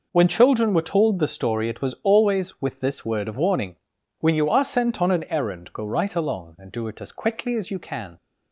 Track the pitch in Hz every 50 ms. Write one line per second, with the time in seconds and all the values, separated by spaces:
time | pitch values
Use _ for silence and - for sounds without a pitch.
0 | _ _ - 175 175 180 - - 254 277 269 220 226 214 196 165 156 - - 202
1 | 214 226 202 175 160 - - - - 117 110 110 110 113 117 - - 131 131 _
2 | _ 196 202 214 220 202 196 190 185 - - _ 135 135 - _ - 135 135 -
3 | - 113 110 107 101 107 107 123 156 196 190 139 104 92 87 _ _ _ _ _
4 | _ _ _ _ - 160 160 151 151 151 208 262 277 - - 247 240 240 - -
5 | 175 185 190 165 160 - 170 151 127 104 92 85 90 - _ - 110 104 110 147
6 | 190 202 - 175 160 147 120 92 87 82 80 - 95 95 - 120 117 110 107 -
7 | 104 - - - - 220 - - - 247 240 226 185 - 196 185 - - 151 123
8 | 104 87 87 _ _ _ _ _ _ _